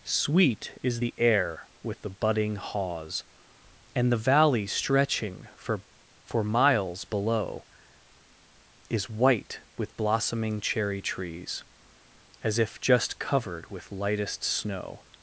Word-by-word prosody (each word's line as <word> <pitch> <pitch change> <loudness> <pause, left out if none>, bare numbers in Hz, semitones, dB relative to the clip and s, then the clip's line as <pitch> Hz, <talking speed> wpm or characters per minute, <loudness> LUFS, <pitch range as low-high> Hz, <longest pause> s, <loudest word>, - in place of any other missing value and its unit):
Sweet 150 - +3
is 120 -2 -1
the 120 0 -1
air 100 -9 +3 0.2
with - - -7
the 105 - -5
budding 105 +2 0
haws, 90 -5 -4 0.7
and 125 0 +3
the 110 -2 +1
valley 135 -4 +5
stretching 115 -3 +1
for - - -3 0.4
for 115 -3 -1
miles 105 -5 +3
below 110 +1 -2 1.2
Is 110 -3 -1
white 120 0 +2 0.2
with - - -6
blossoming 110 0 0
cherry 100 -1 -1
trees, 90 -2 -5 0.8
as 110 +1 +1
if 115 -2 0
just 125 -2 +3
covered 100 - -2
with - - -11
lightest 100 +1 -2
snow. 100 -3 -2
110 Hz, 115 wpm, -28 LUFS, 100-120 Hz, 1.2 s, valley